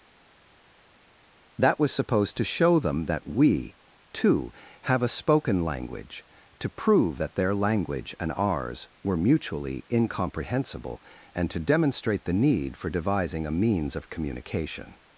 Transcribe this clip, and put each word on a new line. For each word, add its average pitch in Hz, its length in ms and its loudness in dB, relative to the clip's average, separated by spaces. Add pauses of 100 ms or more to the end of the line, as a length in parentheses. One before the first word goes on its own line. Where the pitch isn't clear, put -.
(1600)
That 135 220 4
was 147 120 2
supposed 107 460 2
to 120 60 0
show 170 360 4
them 80 260 0
that 78 220 -2
we, 78 480 2 (360)
too, 87 400 2 (320)
have 127 180 2
a 123 60 2
spoken 117 560 2
language, 62 640 -6 (340)
to - 100 -4
prove 107 500 2
that 78 180 -4
their 95 180 2
language 98 680 -2
and 80 120 -2
ours 69 560 -2 (160)
were 95 140 0
mutually 78 760 0
incomprehensible, 95 1080 -2 (340)
and 87 140 0
to 87 100 -4
demonstrate 131 680 0
the 87 80 0
need 95 420 0
for 87 140 -6
devising 85 560 -2
a 73 60 -4
means 85 440 0
of 73 140 -8
communication. 71 840 -8 (220)